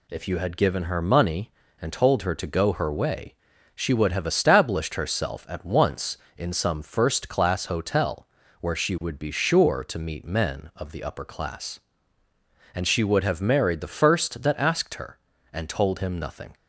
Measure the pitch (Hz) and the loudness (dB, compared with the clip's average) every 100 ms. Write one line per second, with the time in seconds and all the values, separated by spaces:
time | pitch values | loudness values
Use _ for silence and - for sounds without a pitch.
0 | _ 82 - 90 90 87 98 90 85 90 | _ -8 -4 -2 -2 2 2 2 -2 -2
1 | 85 135 101 80 110 _ _ _ 85 - | 4 4 4 -2 -8 _ _ _ -10 2
2 | 127 131 90 80 76 90 104 - 78 76 | 2 4 0 -4 -2 2 2 2 -2 0
3 | 147 113 - _ _ _ _ - - 117 | -2 -4 -8 _ _ _ _ -6 0 4
4 | 101 92 82 - - 196 135 87 76 - | 4 2 -2 0 6 6 4 -2 -2 -4
5 | 76 - - - - 85 85 120 110 67 | -4 -4 -4 -6 -10 -10 0 2 2 0
6 | - - _ - 87 87 90 78 76 - | -10 -10 _ -8 -6 -2 -2 -2 -4 0
7 | 127 - - - 90 92 - 85 - 151 | 2 0 -4 0 2 0 -2 -4 -2 -2
8 | 135 - _ _ _ _ 85 82 - 92 | -2 -4 _ _ _ _ -4 -2 -2 -2
9 | 85 73 78 - - 175 104 67 - 82 | -4 -6 -6 -4 2 4 4 2 -6 -6
10 | 82 78 - 104 90 67 - - 76 - | -6 -6 -2 0 0 -2 -12 -12 -10 -6
11 | 69 - 69 - 73 - - - _ _ | -8 -8 -12 -6 -6 -6 -12 -12 _ _
12 | _ _ _ _ _ _ - 92 90 - | _ _ _ _ _ _ -10 -4 0 2
13 | 104 101 95 85 101 143 101 82 87 - | 4 4 4 0 2 4 4 0 -6 4
14 | 151 165 - - 143 - 147 165 - - | 4 6 0 0 -2 2 0 0 -6 -10
15 | - - _ _ _ 80 78 - 101 95 | -12 -14 _ _ _ -8 -6 0 2 2
16 | 92 87 78 - - - | -2 -2 -6 -8 -16 -14